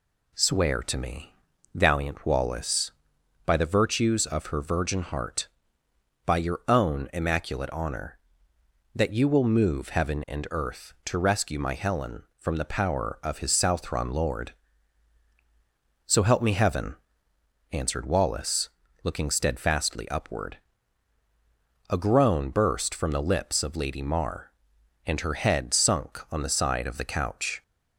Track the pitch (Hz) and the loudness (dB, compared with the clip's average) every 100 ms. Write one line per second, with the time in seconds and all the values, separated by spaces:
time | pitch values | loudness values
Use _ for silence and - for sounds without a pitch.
0 | _ _ _ - - 95 82 62 - 67 | _ _ _ -2 0 2 2 0 -4 -6
1 | 64 65 - _ _ _ _ - 85 71 | -6 -10 -16 _ _ _ _ 2 4 4
2 | 69 69 - 67 62 60 - - - _ | -2 -6 0 2 0 -4 -4 -2 -4 _
3 | _ _ _ _ - 82 80 101 110 - | _ _ _ _ 0 2 4 4 2 2
4 | 113 110 - 76 - 76 71 85 90 95 | 0 0 -2 -4 -4 -6 -2 -2 0 -2
5 | 87 71 57 - - _ _ _ _ _ | -4 -6 -4 -6 -8 _ _ _ _ _
6 | _ _ - 85 85 - - 123 92 69 | _ _ 0 2 0 -4 2 4 4 0
7 | 67 87 82 82 - 64 67 78 80 57 | -4 -2 0 0 -2 -6 -6 -4 -4 -6
8 | - - _ _ _ _ _ _ _ 110 | -10 -16 _ _ _ _ _ _ _ -2
9 | 107 107 143 147 123 110 101 69 - 85 | 0 4 4 4 6 6 4 2 0 0
10 | 76 76 - 73 71 82 65 - - - | 0 -2 -4 -6 -4 -4 -4 -8 -20 -14
11 | - 87 95 104 - 73 67 67 98 85 | -4 2 2 2 -2 -2 -4 -2 -2 -2
12 | 62 58 _ _ - 80 78 - 98 69 | -6 -10 _ _ -4 -2 -4 -2 0 0
13 | 55 - 78 - - - 92 87 - 64 | -4 -6 -8 -6 -2 2 2 0 -2 -4
14 | 62 69 80 58 - _ _ _ _ _ | -2 -2 -2 -2 -10 _ _ _ _ _
15 | _ _ _ _ _ _ _ _ _ _ | _ _ _ _ _ _ _ _ _ _
16 | - - 101 123 113 92 104 65 52 - | 0 2 6 4 4 4 2 2 -6 -12
17 | _ _ _ _ _ _ _ 78 62 60 | _ _ _ _ _ _ _ -4 -2 -4
18 | 64 90 82 52 - - - _ _ _ | 0 2 2 0 -4 -4 -4 _ _ _
19 | 92 - 73 - 71 64 82 76 - 58 | -6 -4 -2 0 0 0 0 0 -2 -6
20 | 52 71 - 58 50 - _ _ _ _ | -6 -6 -6 -10 -10 -14 _ _ _ _
21 | _ _ _ _ _ _ _ _ - 92 | _ _ _ _ _ _ _ _ -4 0
22 | 101 127 131 80 67 104 104 62 - - | 4 6 6 4 0 2 2 0 -4 -2
23 | 82 71 76 92 - - 73 80 69 67 | -2 0 2 0 0 -2 -2 -4 -4 -4
24 | 69 82 65 50 - _ _ _ _ _ | -2 -2 -2 -6 -14 _ _ _ _ _
25 | - 78 82 73 110 76 60 - - 87 | -4 -2 -2 0 2 2 2 2 2 0
26 | - - - 78 69 - 73 64 65 60 | -4 -16 -8 -6 -2 0 0 0 -4 -6
27 | 65 - 60 - - - _ _ _ | -6 -4 -4 -4 -8 -8 _ _ _